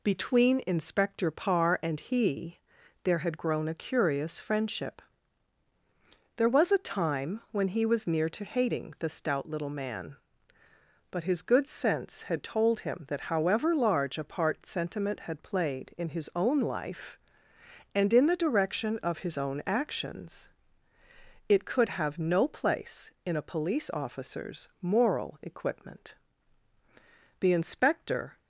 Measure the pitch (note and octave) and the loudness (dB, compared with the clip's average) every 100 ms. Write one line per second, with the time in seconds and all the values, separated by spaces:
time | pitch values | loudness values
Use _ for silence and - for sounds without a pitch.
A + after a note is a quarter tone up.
0 | G#3+ F#3+ - B3 B3 C4 - E3+ - - | 0 -2 2 4 6 4 0 -2 0 0
1 | G3 - E3 - - F3 E3+ F3 E3 D3+ | 0 0 -4 -2 0 2 2 2 -2 -6
2 | - B3 G#3 C#3 E3+ - _ _ - _ | -2 0 0 0 -8 -12 _ _ -20 _
3 | F3+ E3+ E3 D#3 E3 D#3 D#3 E3 - B3+ | 0 0 0 -2 -2 0 -2 -6 -2 2
4 | F3+ C#3+ D#3+ - - G#3+ G#3+ - C3 - | 2 2 -2 -6 -2 0 0 -4 -6 -8
5 | _ _ _ _ _ _ _ _ _ _ | _ _ _ _ _ _ _ _ _ _
6 | _ - _ - A#3 C4 E4+ G4 - - | _ -20 _ 0 4 4 4 2 0 0
7 | E3 C#3 C#3 A3 _ G#3 F#3+ G#3 A3+ A3+ | 0 0 -2 -6 _ -2 0 2 2 2
8 | - D#3+ D#3+ - G3+ B3+ B3 D3 - - | 2 0 0 -2 -4 0 0 -2 -6 -6
9 | D#3+ - - C#3 D#3 D3+ D3 D3 C3 G#2 | -4 -4 -2 -2 -2 -4 -4 -4 -4 -6
10 | E2+ C#3 _ _ _ _ _ _ _ _ | -8 -14 _ _ _ _ _ _ _ _
11 | _ F3+ E3 F3+ - B3 C#4+ - A#3 D3 | _ -6 -2 -4 4 4 4 0 2 0
12 | - - - D#3+ - G#3+ A3+ A3+ E3 - | -2 -12 -4 -4 -2 2 2 2 -2 -6
13 | C#3+ C#3+ - D#3+ D#3+ A3 D#4 D#4+ A#3 D#3 | -6 -6 -2 0 2 2 2 2 2 2
14 | C#3 - D3+ - D#3 - - F3+ E3+ G#3 | 0 -4 -8 0 0 0 -6 -4 -4 -2
15 | G3+ - - D#3+ - F#3+ D#3+ C3 - - | -4 -4 -8 -10 -4 -2 0 -4 -10 -6
16 | E3+ D#3 D3 F3 G3+ D4 E3 G#2 - F3 | -4 -4 -4 0 2 2 0 -2 -6 -10
17 | - - _ _ _ _ - - - G3+ | -14 -18 _ _ _ _ -20 -20 -6 0
18 | G3 A#3 D4 F4 E4 A3+ F#3+ - G#3+ A3 | 6 6 6 2 2 2 0 -2 -4 -2
19 | E3+ E3 F3+ D#3 C#3 C#3 - G#3+ D4 - | -2 -2 -4 -2 -2 -4 -2 -2 -2 -6
20 | - - - - - _ _ _ _ _ | -8 -10 -14 -16 -20 _ _ _ _ _
21 | _ - - - - G3 - - A#3 - | _ -20 -20 -20 2 2 4 0 0 0
22 | D3+ D#3 D#3+ F3 C#4 - G#3 B2+ - - | -4 -2 0 2 2 2 0 0 -4 -12
23 | - _ - D#3 - E3 D#3 C4+ - D3 | -12 _ -4 -4 -2 -4 0 -2 -2 -4
24 | C3+ - - - - - - _ F3+ G#3+ | -6 -8 -8 -8 -8 -12 -16 _ 0 4
25 | A#3 C3 D2+ D3+ E3+ - C3+ - - - | 4 2 -4 -10 -14 -4 -6 -4 -14 -18
26 | - - _ _ _ _ _ _ _ - | -20 -20 _ _ _ _ _ _ _ -20
27 | _ - _ _ F#3 F3 E3 - C4 - | _ -20 _ _ 4 4 0 2 2 2
28 | - B2+ C3+ - | -4 -4 -4 -12